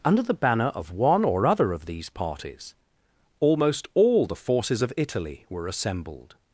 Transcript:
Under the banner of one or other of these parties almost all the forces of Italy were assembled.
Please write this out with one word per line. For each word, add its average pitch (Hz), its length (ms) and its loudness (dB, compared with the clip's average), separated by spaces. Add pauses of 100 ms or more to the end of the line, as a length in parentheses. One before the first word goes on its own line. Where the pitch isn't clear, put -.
Under 202 200 4
the 233 100 -2
banner 120 420 2
of 80 160 -8
one 139 320 2
or 101 220 2
other 165 260 2
of 82 140 -6
these 82 240 -10
parties 73 640 -8 (680)
almost 151 540 2
all 214 320 4
the 85 80 -6
forces 123 460 0
of 123 140 -2
Italy 87 540 -6
were 87 160 -8
assembled. 82 720 -6 (180)